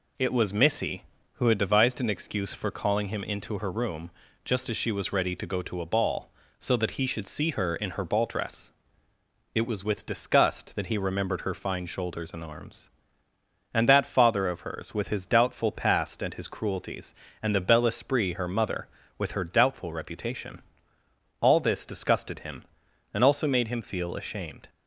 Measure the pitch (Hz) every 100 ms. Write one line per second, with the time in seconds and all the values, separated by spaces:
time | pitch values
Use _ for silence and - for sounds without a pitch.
0 | _ _ 127 120 104 101 143 - 82 -
1 | - _ _ _ 120 104 95 104 120 -
2 | 117 101 - 104 98 - 107 - 104 101
3 | 104 104 101 101 - 101 101 95 120 78
4 | 85 _ - _ - 127 - 113 117 101
5 | 95 98 92 90 87 95 90 90 85 113
6 | 95 64 - _ _ _ - 123 110 -
7 | 131 - - - 160 - 90 85 104 -
8 | 90 107 117 - - - - _ _ _
9 | _ _ _ _ _ 113 113 104 101 107
10 | - 98 - 143 117 - - - 92 107
11 | 95 98 95 92 95 90 98 92 87 -
12 | 90 85 82 82 80 76 90 - - _
13 | _ _ _ _ _ _ _ 113 117 139
14 | 139 - 120 104 92 85 - - - 107
15 | 98 104 90 117 123 - 113 - 110 90
16 | 80 - 92 - 98 - 110 95 - 62
17 | - - - _ 110 101 92 117 120 -
18 | - 131 95 82 90 101 107 - - _
19 | _ _ 101 104 85 113 131 - 87 80
20 | 78 82 113 131 - - - _ _ _
21 | _ _ _ _ 123 160 127 98 - 95
22 | - 117 - 85 78 71 - _ _ _
23 | _ 104 127 139 147 127 117 120 - 92
24 | 87 85 - 104 82 80 - _